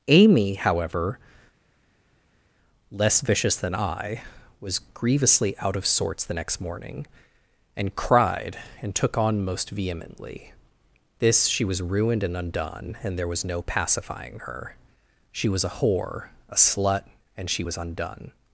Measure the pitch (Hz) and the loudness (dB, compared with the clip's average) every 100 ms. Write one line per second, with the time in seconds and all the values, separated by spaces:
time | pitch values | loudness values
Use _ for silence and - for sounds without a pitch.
0 | - 156 220 151 98 98 - 87 82 90 | 8 10 10 8 4 0 0 2 0 0
1 | 90 - - - _ _ _ _ _ _ | -2 -4 -14 -20 _ _ _ _ _ _
2 | _ _ _ _ _ _ _ _ _ 101 | _ _ _ _ _ _ _ _ _ 0
3 | 107 - - 101 - - 90 95 98 82 | 2 4 2 2 2 0 -2 -2 -2 -4
4 | 101 113 - - - _ 101 - - - | -6 -8 -12 -20 -20 _ -8 -6 -8 -2
5 | 117 143 131 - 104 - 98 95 - - | 2 4 4 4 2 0 -4 -2 -2 0
6 | 98 85 - 85 80 - 87 87 - 127 | -2 -4 -6 -6 -4 -6 -6 -8 -10 -12
7 | 147 - _ _ _ _ _ - 98 - | -12 -18 _ _ _ _ _ -6 -6 -4
8 | - 120 98 92 - - - - 104 - | 4 4 4 -2 -8 -12 -16 -10 -6 -2
9 | 131 - 110 104 95 92 - 104 92 85 | 0 2 0 0 -2 -4 -6 -4 -4 -4
10 | - - 57 - - - _ _ _ _ | -10 -14 -12 -14 -16 -20 _ _ _ _
11 | _ _ 117 117 - - 104 90 87 98 | _ _ 2 4 2 0 0 -2 -2 0
12 | 113 117 95 87 87 85 78 - - 107 | 2 2 0 -2 -4 -4 -6 -8 -10 -6
13 | 104 90 85 85 92 87 - - 85 - | -4 -2 -2 -4 -4 -4 -2 -2 0 -2
14 | - - 62 - - 62 - - - _ | -4 -12 -12 -12 -12 -10 -12 -16 -20 _
15 | _ _ _ - 107 95 98 - 123 92 | _ _ _ -2 0 0 -2 0 2 2
16 | - 82 - - _ 107 - - 98 98 | -2 -10 -12 -20 _ 2 2 4 2 2
17 | - - _ - 92 - 85 85 85 82 | -2 -20 _ -10 -6 -4 -4 -4 -6 -6
18 | 85 - - _ _ | -8 -8 -16 _ _